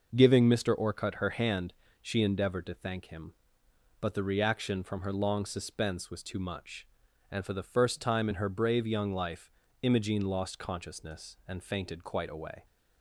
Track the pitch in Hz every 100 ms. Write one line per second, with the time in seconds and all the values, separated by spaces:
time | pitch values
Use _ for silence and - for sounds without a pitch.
0 | _ 117 127 127 120 117 - 113 107 -
1 | 104 - 101 - 117 95 87 _ _ _
2 | - 120 104 98 98 92 87 87 95 92
3 | - 80 82 - _ _ _ _ _ _
4 | 110 101 98 98 107 113 - 95 92 98
5 | 98 98 101 104 98 98 - - 107 87
6 | - 85 - 98 90 78 - - - _
7 | _ _ _ 101 92 95 - 123 123 -
8 | 120 113 110 98 101 95 113 120 110 107
9 | 101 95 87 82 - _ _ _ 127 120
10 | 107 107 98 95 92 - - 90 87 -
11 | 80 76 - - - 92 - 101 92 82
12 | - 95 85 78 78 - _ _ _ _